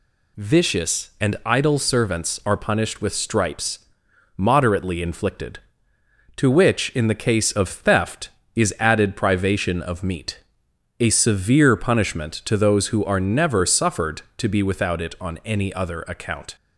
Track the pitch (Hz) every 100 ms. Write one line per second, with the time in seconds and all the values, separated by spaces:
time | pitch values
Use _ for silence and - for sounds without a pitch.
0 | _ _ _ - 104 160 170 95 82 -
1 | - _ 104 104 - 123 151 143 - 123
2 | 107 85 82 - - 101 - 107 110 -
3 | 104 - - 107 87 - - - _ _
4 | _ _ _ - 98 139 123 98 90 87
5 | 85 - 98 - 67 - _ _ _ _
6 | _ _ _ - 135 143 180 101 - 135
7 | 113 107 - 113 - - 92 - - 151
8 | 87 - - _ _ - 104 - 113 110
9 | 101 98 101 92 95 101 - 87 85 82
10 | 92 85 - - _ _ _ _ _ _
11 | 120 - 120 101 92 143 143 107 - 117
12 | 98 85 78 - - 107 104 104 - 110
13 | 98 98 95 120 165 107 87 - 170 -
14 | 78 76 - - 107 101 98 92 92 82
15 | 82 - 92 82 113 104 98 - 90 85
16 | - 87 - 76 - - _